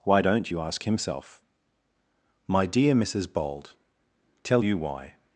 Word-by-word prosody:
'Why 100 0 +5
don't 100 +2 +1
you 85 -1 -4
ask 80 +1 -5
himself?' 110 0 -4 1.1
'My 95 0 +3
dear 130 +9 +4
Missus 100 -5 0
Bold, 70 -6 -6 0.7
tell 125 -1 +3
you 105 -2 +1
why. 70 -5 -8
95 Hz, 135 wpm, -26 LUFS, 80-110 Hz, 1.1 s, Why